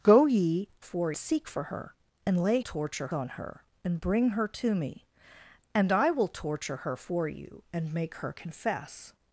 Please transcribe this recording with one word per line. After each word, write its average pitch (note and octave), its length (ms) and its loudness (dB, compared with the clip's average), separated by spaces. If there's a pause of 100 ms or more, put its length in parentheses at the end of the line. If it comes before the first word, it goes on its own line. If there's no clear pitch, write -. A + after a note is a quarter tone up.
Go A#3 220 10
ye F#3+ 440 2 (100)
for E3+ 360 -4
seek - 320 -4
for - 180 -6
her - 300 -10 (320)
and F3+ 140 2
lay G#3+ 200 2
torture D3+ 540 -6
on C#3 180 -4
her - 340 -12 (200)
and F3 160 -2
bring A#3 300 2
her G#3 180 -2
to A3+ 260 -2
me, E3 320 -4 (680)
and G3 180 4
I A#3 180 6
will C4 180 2
torture D3+ 500 -6
her - 180 -4
for F3 320 -4
you - 440 -12
and D#3+ 220 -4
make E3 220 -4
her C#3 160 -8
confess." - 840 -8 (180)